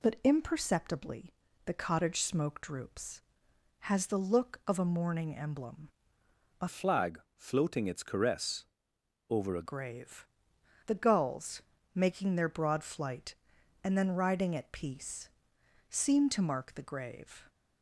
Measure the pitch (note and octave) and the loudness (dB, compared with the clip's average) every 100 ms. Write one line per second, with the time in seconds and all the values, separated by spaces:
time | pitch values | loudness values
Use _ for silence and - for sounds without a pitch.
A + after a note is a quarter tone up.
0 | A3+ - C4+ D4+ - D#4+ - E3+ - D3+ | 2 4 6 6 2 -4 2 0 0 -6
1 | - A2+ F3 _ _ _ - F3 - F3 | -4 -10 -10 _ _ _ -8 -6 0 2
2 | E3+ - - E3 D3 - - C#3 - - | 2 0 -2 0 -2 -4 -10 -10 -10 -12
3 | - - _ _ _ _ _ _ - G3 | -14 -14 _ _ _ _ _ _ -2 -2
4 | F3+ G3+ F#3+ A#3+ B3 - - F#3 F3 E3+ | 0 -2 4 2 2 -6 -2 0 2 0
5 | E3+ E3 D#3+ C#3+ D3+ C#3+ A#2+ C#3 D3+ _ | 0 -2 -4 -6 -6 -6 -10 -14 -18 _
6 | _ _ _ _ _ _ F3+ - F#3+ D#3 | _ _ _ _ _ _ -8 -2 2 2
7 | F2 D#2 _ _ - C3 D#3+ - G2+ E2+ | 0 -4 _ _ 0 2 2 2 -2 -4
8 | - G2 A#2+ G2+ - - - _ _ _ | -4 2 2 2 -4 -8 -12 _ _ _
9 | _ _ _ A2+ F#2+ F2 E2 C#3 C3 A#2+ | _ _ _ 0 0 -4 -4 -8 -8 -12
10 | - - - _ _ _ _ _ - G#3 | -16 -20 -20 _ _ _ _ _ -4 2
11 | - G3+ C3 - - - _ _ _ F3+ | 6 6 4 -4 -10 -12 _ _ _ 2
12 | F#3 - F#3+ F3 E3 - D3+ D#3 - - | 2 2 -2 2 0 0 0 0 -2 -6
13 | C#3 B2 - - _ _ _ _ F#3+ F#3+ | -6 -6 -12 -18 _ _ _ _ 0 2
14 | F#3+ F3+ F#3 F#3 F#3 D#3+ - - D3 C3 | 2 2 2 2 0 -2 -6 -8 -8 -8
15 | - - - _ _ _ _ _ _ - | -12 -12 -16 _ _ _ _ _ _ -2
16 | - C#4+ C#4+ G#3+ E3+ C3 - - C3+ C#3 | 4 6 6 4 2 0 -4 -12 -8 -8
17 | B2 - - - - _ _ _ | -8 -12 -16 -20 -20 _ _ _